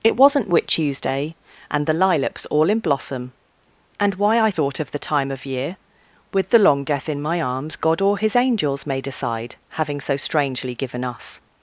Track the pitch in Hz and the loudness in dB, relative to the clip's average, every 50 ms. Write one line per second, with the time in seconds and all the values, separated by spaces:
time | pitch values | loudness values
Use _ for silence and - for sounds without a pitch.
0 | - - - 226 262 285 - 285 - - 170 165 - - - - 156 143 135 - | 2 0 4 6 4 6 6 2 0 2 2 2 2 2 -2 0 0 -2 -2 -2
1 | - 135 135 139 147 160 165 _ _ _ - - - - - 147 147 147 156 165 | -4 -4 -2 -2 -4 -6 -8 _ _ _ -20 -20 -10 -4 -2 0 0 2 4 4
2 | 185 190 175 147 131 113 - - - - - 151 156 175 214 226 - 165 143 135 | 4 4 4 2 0 -2 -4 -6 -6 0 2 2 4 4 2 0 2 0 0 0
3 | - - 139 123 123 127 _ _ _ _ _ _ _ _ _ _ _ _ _ - | 0 -6 -6 -6 -6 -10 _ _ _ _ _ _ _ _ _ _ _ _ _ -2
4 | 208 208 196 180 202 208 226 233 220 214 185 - 147 139 135 - 147 - - 143 | -2 -2 0 0 0 2 2 2 2 0 0 0 -2 -2 -2 -4 -6 -4 -4 -8
5 | - - 151 143 135 139 139 135 - 139 131 127 131 165 190 _ _ _ _ _ | -4 -2 -2 -2 0 -2 -6 -6 -6 -6 -4 -4 -4 -6 -8 _ _ _ _ _
6 | _ _ _ _ _ _ - 196 185 _ - 226 208 170 143 143 139 - 147 143 | _ _ _ _ _ _ -2 -2 2 _ 4 6 6 6 4 4 0 -2 -2 -2
7 | - - 147 143 147 151 170 175 151 127 127 131 143 156 - - - 160 160 156 | -2 -4 -4 -2 -2 -2 -2 -2 -2 -2 -2 -4 -4 -6 -6 -2 0 0 2 2
8 | 196 196 202 196 214 214 - 240 254 262 240 208 - 143 139 139 - 151 131 135 | 2 0 2 2 0 2 2 2 2 2 0 0 0 -2 -2 -2 -4 -4 -4 -4
9 | 131 143 131 - - 120 117 113 117 120 - _ _ _ - - 156 151 147 143 | -4 -6 -6 -4 -4 -2 -4 -4 -6 -10 -12 _ _ _ -4 -4 -4 -2 -2 -4
10 | - - 139 143 - - - 156 143 139 131 - - 127 123 - 135 123 - 123 | -2 -2 -2 -2 -2 -2 0 0 0 0 -4 -6 -6 -6 -4 -4 -6 -4 -4 -4
11 | 127 123 120 - - - - - _ _ _ _ | -4 -4 -6 -6 -8 -8 -8 -8 _ _ _ _